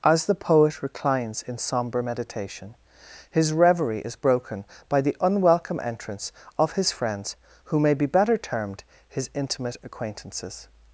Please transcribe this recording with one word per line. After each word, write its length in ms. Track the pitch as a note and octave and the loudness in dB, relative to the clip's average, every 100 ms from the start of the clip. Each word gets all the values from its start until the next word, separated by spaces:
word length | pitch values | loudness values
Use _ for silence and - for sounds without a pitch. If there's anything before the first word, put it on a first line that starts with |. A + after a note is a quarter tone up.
As 220 | D3+ D#3+ | 4 2
the 80 | - | 2
poet 460 | G3 - D#3+ D3+ - | -2 4 6 6 2
reclines 600 | C3+ - C#3+ C3 A2+ A2 | -10 -4 -2 0 -2 -8
in 160 | - B2 | -10 -8
sombre 440 | - B2+ A#2+ B2 | -4 -2 -2 -4
meditation, 760 | B2 A#2+ A#2 A2+ G2 - G#2 - _ _ - - - | -4 -6 -6 -8 -8 -10 -16 -18 _ _ -20 -20 -4
his 220 | D#3+ D#3 | 0 2
reverie 460 | D#3 F3 E3+ C3+ A2 | 6 6 6 0 -2
is 160 | A#2 | -6
broken 500 | - C3+ B2+ - G2+ G#2 - _ | -2 2 2 0 -12 -12 -20 _
by 120 | C#3+ | 2
the 140 | C#3 - | 2 0
unwelcome 580 | F3+ G3+ F3+ E3+ - E3+ | 0 4 6 4 2 -6
entrance 520 | A#2+ A2+ - G2 - - - - | -4 -6 -10 -10 -12 -14 -10 0
of 140 | D#3 | 0
his 180 | - F#3 | 0 -2
friends 440 | - A#2 G2+ G#2 - _ _ | -2 -4 -4 -8 -14 _ _
who 140 | - D3+ | -4 2
may 140 | D3+ | 2
be 120 | C#3+ | 2
better 320 | C#3+ F3+ G#3 A3 | 2 2 4 0
termed 460 | - A#2 G2+ G2 _ _ _ | -2 -4 -4 -8 _ _ _
his 220 | - C3 | -8 -6
intimate 440 | C#3+ C3+ - B2 - | -6 -6 -4 -6 -8
acquaintances. 840 | - - A2+ G2 G2 - F#2 - - _ _ | -16 -8 -8 -8 -12 -10 -12 -14 -20 _ _